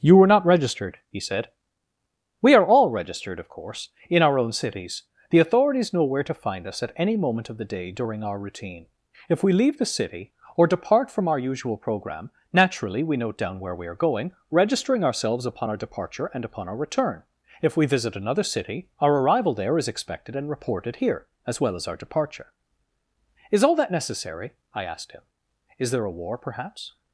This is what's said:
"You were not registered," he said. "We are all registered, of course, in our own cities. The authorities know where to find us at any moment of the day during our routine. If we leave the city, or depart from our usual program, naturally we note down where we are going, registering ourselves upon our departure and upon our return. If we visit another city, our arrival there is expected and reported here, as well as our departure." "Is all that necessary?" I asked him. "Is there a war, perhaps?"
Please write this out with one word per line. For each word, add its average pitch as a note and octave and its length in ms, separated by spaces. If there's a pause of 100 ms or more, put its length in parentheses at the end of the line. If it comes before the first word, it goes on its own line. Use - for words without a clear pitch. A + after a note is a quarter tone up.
"You E3 140
were F#3+ 100
not G3 180
registered," C#3 520 (140)
he G2+ 80
said. - 300 (920)
"We C4+ 140
are B3 100
all A#3 240
registered, F#2 500
of E2+ 100
course, - 400 (200)
in E3+ 140
our C#3 160
own A#2 120
cities. G2 520 (260)
The E3+ 80
authorities A#3+ 560
know F3 100
where C3+ 200
to D#3+ 100
find F#2+ 320
us F#2+ 160
at A#2+ 140
any G#3 200
moment B2 360
of A2 60
the A2 120
day F#2 220
during G#2+ 320
our G2+ 160
routine. G2 480 (420)
If E3 140
we G3 100
leave B3+ 240
the B3+ 80
city, - 480 (240)
or E3+ 80
depart G#3 460
from F#3+ 160
our D#3 100
usual B2+ 400
program, G2 540 (200)
naturally D3+ 520
we D#3+ 120
note A#2 220
down F#2+ 220
where F2+ 160
we F2 100
are E2+ 100
going, C#3+ 380 (160)
registering G#3+ 540
ourselves B2 420
upon A#2+ 240
our G#2+ 80
departure - 540
and B2 160
upon - 200
our G2+ 100
return. D3 480 (360)
If D#3 160
we D#3 80
visit A#2+ 320
another A#2 280
city, A#2+ 440 (120)
our D3 160
arrival D#3+ 380
there G#2+ 220
is D3 120
expected - 460
and C#3 140
reported A#2+ 480
here, - 300 (200)
as B2 140
well A2+ 160
as - 100
our E2 120
departure." - 560 (960)
"Is G3+ 120
all D4+ 140
that C#4+ 160
necessary?" G2 600 (200)
I G2+ 120
asked E2 280
him. - 120 (540)
"Is B2+ 120
there A#2+ 160
a F#2+ 60
war, F2 260
perhaps?" - 560 (200)